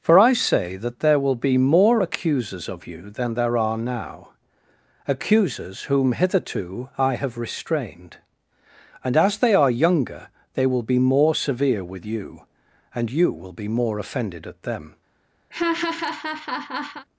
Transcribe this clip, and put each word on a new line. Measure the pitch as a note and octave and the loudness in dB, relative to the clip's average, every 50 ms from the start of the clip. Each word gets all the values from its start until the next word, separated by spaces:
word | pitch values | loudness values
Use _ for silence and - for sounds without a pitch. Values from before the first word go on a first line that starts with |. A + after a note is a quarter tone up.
For | _ - E3 F#3 | _ 8 8 8
I | A3 B3+ B3+ | 8 6 4
say | - - - - A#2 F#2 F2 F#2 | 2 0 0 0 0 0 -2 -6
that | F#2+ G#2+ A#2+ B2 _ | -6 -6 -6 -6 _
there | - D3+ D3+ C#3+ | 2 2 2 4
will | C#3 C#3 C3 | 2 0 0
be | A#2+ - C#3 C3 B2+ | 0 0 2 2 4
more | C3 C3+ D#3 F3+ G3 A3 A#3+ A3+ | 4 4 6 6 6 6 4 2
accusers | F#3+ - - - - E3 D3 C3 A2+ - G2 F2+ - | 0 -2 -4 -4 -2 0 0 0 -2 -4 -8 -8 -8
of | - F#2+ F2 - | -8 -8 -8 -10
you | F2+ E2+ E2 F#2 G#2 | -12 -12 -12 -12 -12
than | G#2+ - B2 A#2 A#2 | -6 -4 -4 -2 0
there | A#2+ A#2+ A#2 A#2+ | 0 0 0 2
are | A#2 A2 A2 A2 | 0 0 0 0
now; | A2+ A#2 B2 B2 A2+ E2+ - D#2 F2 - - _ _ _ _ _ _ _ _ _ _ _ _ _ _ _ | -2 -4 -4 -4 -6 -6 -8 -12 -16 -18 -20 _ _ _ _ _ _ _ _ _ _ _ _ _ _ _
accusers | - C#3 - - - G#3 A3 G#3 C#3+ - - G#2+ F#2 F#2+ - - | -4 -4 -4 2 2 4 4 4 0 -2 -8 -10 -10 -10 -12 -4
whom | - C#3 C#3 C3 C3 A#2+ | 0 0 2 2 2 2
hitherto | G#2 F3+ F3+ G3 F#3 C3 - - A2 F#2 F2+ F#2 A2+ C3 - _ | 2 0 2 2 -2 -2 -2 -6 -6 -4 -4 -8 -10 -10 -10 _
I | - C3+ C3+ B2+ | 0 0 0 0
have | - C#3 B2+ A#2 | -2 -4 -6 -4
restrained: | A#2+ A#2 G#2+ - - - - E3 D3+ B2 F#2+ D2+ E2+ F2+ E2+ - - _ _ _ _ _ _ _ _ _ _ _ - _ _ - - - | -6 -8 -8 -8 -12 -4 -2 -2 -2 -2 -6 -12 -16 -18 -20 -20 -20 _ _ _ _ _ _ _ _ _ _ _ -20 _ _ -20 -6 -4
and | B2+ B2 | 2 4
as | D#3 F3 G#3 G3+ | 4 4 4 2
they | - - A#3 G#3+ | 2 2 4 6
are | E3+ C#3+ C3 | 6 6 4
younger | A#2+ A#2+ D3 F3 F#3 D#3+ A#2+ - D#2 D#2 - - _ _ _ _ _ | 4 4 4 4 4 2 0 -2 -6 -14 -16 -20 _ _ _ _ _
they | - C3 | 0 2
will | C3 B2+ B2 A2+ | 2 2 0 0
be | A2+ B2+ | 2 2
more | B2+ B2+ C3 C3 C#3 D3+ D#3 D#3 | 4 4 4 4 4 4 4 2
severe | - - - B2+ A#2 C#3 C#3 A#2 G2+ F#2 | 0 -2 -4 -2 0 2 2 2 0 -2
with | F2 F#2 F#2 F2 | -6 -8 -10 -6
you, | G#2+ A2 A2 F2+ C#2+ - - - _ _ _ _ _ _ _ _ _ - | -6 -6 -6 -6 -8 -12 -16 -20 _ _ _ _ _ _ _ _ _ -6
and | B2 A#2+ A2 | -4 -4 -2
you | B2 D#3 F3+ D3 | 0 2 0 0
will | F2 D#2 F2+ F#2 F2+ | 0 -4 -12 -12 -10
be | F#2 G#2 | -8 -6
more | G#2 A2 A#2+ A#2+ A2+ G#2+ G#2 | -2 0 0 0 0 -2 -4
offended | G2+ - - C3 A#2 G2 F2 E2 D#2+ | -6 -4 -4 -4 -4 -4 -6 -10 -12
at | G2+ - _ - | -14 -14 _ -8
them. | B2 A#2 F#2 D#2 D#2 - _ _ _ _ _ _ _ _ _ _ _ - - E4+ E4+ E4 - E4+ E4 D#4+ - - D4+ D#4+ - - D#4 D#4 D4+ - D#4 - D4+ C#4 - C4 C#4+ C#4+ - - C#4+ C#4 _ _ | -8 -8 -8 -10 -16 -20 _ _ _ _ _ _ _ _ _ _ _ -8 -4 -4 -2 -2 -2 -4 -4 -4 -6 -6 -8 -8 -8 -8 -10 -10 -8 -8 -8 -8 -8 -8 -8 -8 -8 -8 -10 -12 -18 -20 _ _